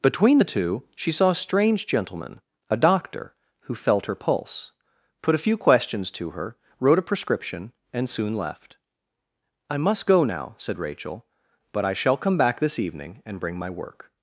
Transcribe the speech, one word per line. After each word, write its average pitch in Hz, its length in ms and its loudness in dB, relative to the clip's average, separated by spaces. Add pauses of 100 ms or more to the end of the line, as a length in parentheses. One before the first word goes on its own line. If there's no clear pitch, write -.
Between 226 380 6
the 262 80 6
two, 95 380 -2 (120)
she - 160 -4
saw 185 200 2
a - 140 -4
strange 208 400 2
gentleman, 92 560 -4 (300)
a 110 60 2
doctor, 160 580 0 (260)
who 123 140 -8
felt 104 300 2
her 101 100 -4
pulse, - 560 -4 (500)
put 160 140 2
a 156 100 -4
few 220 120 2
questions 117 560 4
to 82 180 -8
her, 85 240 -8 (240)
wrote 143 200 6
a 180 40 -2
prescription, 110 720 -6 (200)
and 127 160 -4
soon 110 260 -2
left. 85 420 -8 (920)
"I 143 80 -4
must 185 300 -2
go 185 160 6
now," 90 340 -4
said 87 220 -6
Rachel, 78 460 -8 (480)
"but 101 120 0
I 98 100 0
shall 131 220 2
come 190 200 0
back - 240 2
this 151 180 0
evening, 82 460 -6
and 98 160 -10
bring 90 180 -4
my 90 100 -6
work." - 400 -12 (140)